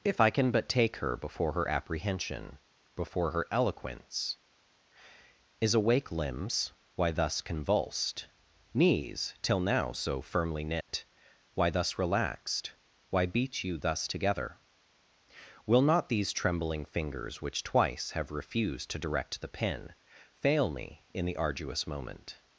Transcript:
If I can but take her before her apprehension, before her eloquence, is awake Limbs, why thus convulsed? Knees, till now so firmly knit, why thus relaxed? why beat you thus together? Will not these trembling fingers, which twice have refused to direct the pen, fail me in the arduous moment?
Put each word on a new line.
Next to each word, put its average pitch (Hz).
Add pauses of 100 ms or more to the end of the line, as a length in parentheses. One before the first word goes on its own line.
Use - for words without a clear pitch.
If 196
I 110
can 127
but 113
take 117
her 64
before 76
her 82
apprehension, 76 (380)
before 85
her 85
eloquence, - (1200)
is 110
awake 117
Limbs, 78 (240)
why 85
thus 78
convulsed? - (460)
Knees, 110
till 101
now 92
so 67
firmly 82
knit, 80 (480)
why 87
thus 87
relaxed? 92 (360)
why 92
beat 120
you 90
thus 78
together? - (1080)
Will 120
not 156
these 104
trembling 80
fingers, 67
which -
twice 80
have 78
refused 76
to 80
direct 73
the 73
pen, 76 (380)
fail 139
me 62
in 90
the 90
arduous 73
moment? 65 (180)